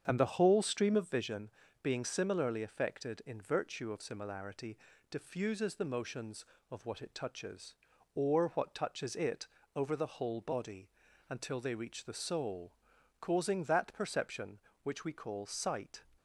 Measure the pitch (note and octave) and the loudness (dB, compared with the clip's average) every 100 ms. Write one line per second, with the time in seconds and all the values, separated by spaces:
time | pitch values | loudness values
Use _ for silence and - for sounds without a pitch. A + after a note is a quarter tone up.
0 | - B2+ C3 - F3+ G#3 G3+ - G#3 G#3 | 2 4 4 8 8 8 6 2 4 4
1 | F3+ C3 G#2+ G#2 G#2 - - _ - B2 | 2 -2 0 -6 -6 -16 -20 _ 0 0
2 | A#2+ - F#3+ F#3+ B2+ A2 G#2+ - B2+ - | 0 0 2 2 2 0 -4 0 -2 0
3 | B2 G#2+ - A2+ G2+ E3+ - - A2+ G#2 | -8 -8 -8 -10 0 0 0 -6 -4 -6
4 | - G#2+ G#2 G2 G2 - A#2 G#2+ - - | -6 -6 -6 -6 -8 -8 -10 -12 -18 -20
5 | _ C#3+ - F3 G#3 G#3 G#3+ - F3 B2 | _ -8 -6 -2 0 0 -2 -2 0 0
6 | A2+ C3 A2 G#2+ - - _ A#2 A#2+ G#2+ | -2 -6 -8 -10 -16 -20 _ -8 -6 -6
7 | - - C3 - G2+ G2 - - _ _ | -8 -6 -6 -6 -10 -10 -16 -18 _ _
8 | _ - C#3 D#3 E3+ - - - D#3 - | _ 0 4 6 4 2 -2 -2 -4 -2
9 | C3 - D3+ - - _ _ D3 C3+ D3 | -6 0 0 0 -10 _ _ -4 -2 0
10 | D3+ - B2 A#2 - B2+ A2+ G2 G2+ _ | -2 -2 -2 -2 0 -2 -2 -10 -14 _
11 | _ - _ B2+ - C3 C3 A2+ A2+ - | _ -20 _ -8 -4 -2 0 -2 -4 -6
12 | - - - E3+ B2 F#2 F2 _ _ _ | -10 -6 -2 0 0 -4 -10 _ _ _
13 | _ _ - F3+ F3 F#3+ D#3 D#3+ - - | _ _ 2 2 4 0 4 2 2 -6
14 | G3+ - - - G2 G#2 _ _ C#3+ C3+ | 0 0 0 -6 -8 -12 _ _ -6 -4
15 | E3 D3 A#2 G2+ G2+ - F#3+ B2+ G2+ - | -6 -6 -6 -6 -6 -4 -2 -2 -6 -16
16 | - _ | -18 _